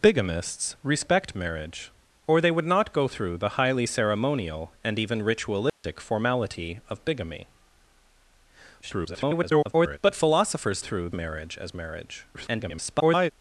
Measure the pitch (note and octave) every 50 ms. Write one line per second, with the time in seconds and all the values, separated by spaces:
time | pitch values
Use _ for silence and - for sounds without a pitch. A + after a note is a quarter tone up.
0 | - G#3+ G#3 C#3+ G2 F2+ E2 E2+ - - - - - - - - - C3+ D3+ -
1 | - - F3+ F#3+ - - - G2 F2 E2+ E2 D#2 D#2 D#2+ - - - - _ _
2 | _ _ _ _ _ - D#3+ E3 E3 E3+ E3 E3 D#3 E3 F3+ G3 G#3+ - - D#3
3 | C#3 B2+ - - G#2+ F2+ F2 F2 G#2 G#2+ - - C3 B2+ C3 B2+ A#2+ A2+ - -
4 | A2 G#2+ G#2 G#2 A#2 C#3 D3 C3 F#2+ E2 D#2 D#2 E2 - - _ - A2+ G#2+ A2+
5 | A2 G2+ A#2 A2 G#2 A2 A2+ - - - G#2 G2 A2 C#3+ - _ - E2 - -
6 | - - A#2 G#2+ A2+ B2 B2+ B2+ G#2+ F#2+ - - E2+ E2+ E2+ A2+ - - G#2+ -
7 | _ D#3+ D#3+ A#2+ F#2 D#2+ D#2 - - _ _ _ _ _ _ _ _ _ _ _
8 | _ _ _ _ _ _ _ _ _ _ _ - - - - _ - - - G2+
9 | E2 - - - - C#3+ D#3+ E3 F3 - D#3 D3+ D3 - - E3 E3+ - D3 -
10 | - G3 - - E3 D#3 D#3 E3+ G#3+ - - D#3+ - G#2+ F#2+ - - - A2+ F#2
11 | F2 F2 F2+ F2+ E2 D#2+ D#2 D#2 D#2 E2+ - - - E2+ - F2+ E2 D#2+ D#2+ E2+
12 | E2 - - - - _ _ - - - A#2 A2 - E2+ D#2+ D#2+ - - - -
13 | D#3 D#3+ E3 F3+ F3+ D#3+ _ _